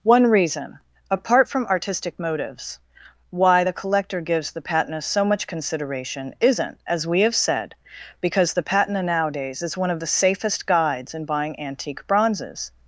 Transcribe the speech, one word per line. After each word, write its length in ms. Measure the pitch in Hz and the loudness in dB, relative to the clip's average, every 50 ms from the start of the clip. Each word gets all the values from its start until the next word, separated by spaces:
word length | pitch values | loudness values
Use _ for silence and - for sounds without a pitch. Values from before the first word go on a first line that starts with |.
| _ | _
One 220 | 214 233 247 247 | 8 6 8 8
reason, 540 | 233 220 202 180 156 - 151 135 - - - _ _ _ _ _ _ | 6 6 4 4 2 -2 -6 -8 -10 -16 -20 _ _ _ _ _ _
apart 360 | 190 190 - - 233 262 262 | -4 -4 0 4 4 4 4
from 200 | - - 269 240 | 4 0 -6 -2
artistic 500 | - 185 175 - 208 185 - - 180 - - | -2 -2 -2 -2 -6 -6 -6 -6 -8 -8 -6
motives, 600 | 170 165 160 147 135 113 135 - - - - _ _ _ _ _ - - _ _ _ _ | -6 -4 -4 -4 -6 -8 -10 -12 -14 -16 -16 _ _ _ _ _ -20 -20 _ _ _ _
why 340 | - 180 185 185 180 180 | -2 2 4 6 6 6
the 120 | 180 185 180 | 4 2 -2
collector 480 | - - 196 196 202 196 _ 196 180 | -4 -2 0 0 0 0 _ -6 -6
gives 300 | 160 147 165 165 147 - - | -2 0 -2 0 -2 -4 -10
the 80 | 165 | -10
patina 400 | - - 170 160 - 156 160 156 | -8 -2 0 0 0 0 -6 -6
so 240 | 151 - - 208 202 | -6 -2 0 0 2
much 200 | 202 208 202 - | 2 0 0 -2
consideration 880 | - - 165 151 - 160 147 147 135 139 131 127 - - 139 135 135 - _ | -8 -6 -6 -4 -4 -4 -4 -4 -6 -6 -8 -8 -8 -10 -10 -10 -10 -2 _
isn't, 400 | - 262 247 180 139 85 - _ _ | 2 2 4 2 -2 -6 -8 _ _
as 180 | - 175 160 151 | -4 -4 -4 -2
we 140 | 165 170 180 | 0 2 2
have 140 | 208 233 226 | 2 2 2
said, 400 | - - - 147 120 104 82 - _ _ - - - - - - _ | 0 0 0 0 0 -2 -6 -12 _ _ -20 -20 -20 -20 -20 -10 _
because 320 | - 175 - 202 180 160 - | -4 0 2 2 2 2 2
the 100 | 175 156 | -2 -2
patina 400 | - 190 196 202 202 202 196 185 | 2 2 2 2 2 0 -2 0
nowadays 580 | 175 170 165 160 156 143 147 135 135 131 - | 0 0 0 0 -2 -2 -4 -6 -6 -6 -6
is 160 | 170 165 - | -8 -6 -4
one 140 | 185 185 180 | -2 -2 -2
of 80 | 175 160 | -2 -2
the 80 | 160 | -2
safest 580 | 151 - - - 185 190 - - 214 - - - | -4 0 2 2 2 2 2 -2 -4 -4 -4 0
guides 480 | - 185 170 160 151 135 127 131 - - | 2 2 2 4 2 0 -4 -6 -10 -8
in 120 | 160 156 | -8 -4
buying 340 | 147 151 147 147 156 - - | -2 -2 -2 -2 -4 -6 -8
antique 480 | 147 139 139 - - 147 139 - - | -8 -10 -8 -8 -10 -10 -10 -12 -2
bronzes. 640 | - 196 208 220 226 214 165 131 82 - - - - _ _ _ | 0 2 2 4 2 0 -2 -6 -10 -10 -12 -12 -12 _ _ _